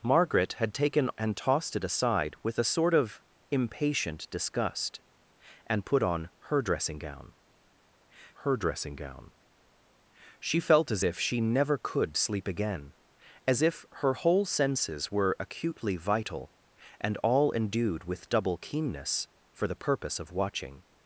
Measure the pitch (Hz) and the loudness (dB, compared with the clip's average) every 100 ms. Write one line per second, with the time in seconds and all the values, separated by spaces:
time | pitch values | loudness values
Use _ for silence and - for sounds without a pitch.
0 | 117 147 175 95 92 - 113 - 147 151 | 4 4 6 4 2 0 -2 2 2 2
1 | 131 - 110 104 - 143 - 101 87 - | 0 0 -2 0 2 2 2 -4 -2 0
2 | 123 101 76 - 113 117 117 - 170 165 | 2 2 0 -2 -4 0 0 2 4 4
3 | 113 - _ _ _ 135 120 - 147 147 | 2 -6 _ _ _ 0 0 0 -2 0
4 | - 80 - 90 - - 107 - - - | -4 -6 -8 -6 -4 -2 -2 -4 -8 -10
5 | _ _ _ _ - - - 110 - 139 | _ _ _ _ -20 -20 -2 -2 2 2
6 | 98 82 82 _ - 147 104 80 - 78 | 2 0 -4 _ -2 -2 0 -2 -2 -6
7 | 71 69 64 _ _ _ _ _ _ _ | -10 -12 -18 _ _ _ _ _ _ _
8 | _ - - - 143 127 87 73 73 71 | _ -20 -20 -6 -2 0 0 -2 -8 -8
9 | 71 65 57 _ _ _ _ _ _ _ | -10 -12 -20 _ _ _ _ _ _ _
10 | _ - - - - 170 - 156 151 101 | _ -20 -20 -12 -2 -2 6 4 4 0
11 | 90 - - 120 113 123 143 143 - 143 | 0 0 -2 0 2 2 2 0 0 0
12 | 87 - - 104 101 87 107 87 69 - | 0 -2 -2 -2 -2 -2 -2 -4 -8 -20
13 | _ _ - - - 123 160 - - - | _ _ -20 -6 -2 2 2 0 -18 -2
14 | 139 131 170 185 202 - 139 135 - 76 | 0 2 4 4 2 2 2 2 -2 -4
15 | - 101 95 - - - 170 - 107 90 | -2 2 2 0 -6 -4 -6 -2 -2 -2
16 | 87 107 107 78 65 _ _ _ - - | 0 0 0 -8 -10 _ _ _ -20 -4
17 | 107 107 110 131 147 113 107 113 117 80 | -2 0 2 4 4 2 0 0 0 -2
18 | 85 90 - 110 95 87 - 147 151 71 | -4 -6 0 0 2 -2 -4 -4 -4 -4
19 | 73 - - _ _ - 98 90 - 135 | -4 -6 -6 _ _ -6 -4 -2 -2 -2
20 | 76 - 80 90 98 - 67 69 _ _ | -4 -8 -6 -2 -2 -4 -10 -14 _ _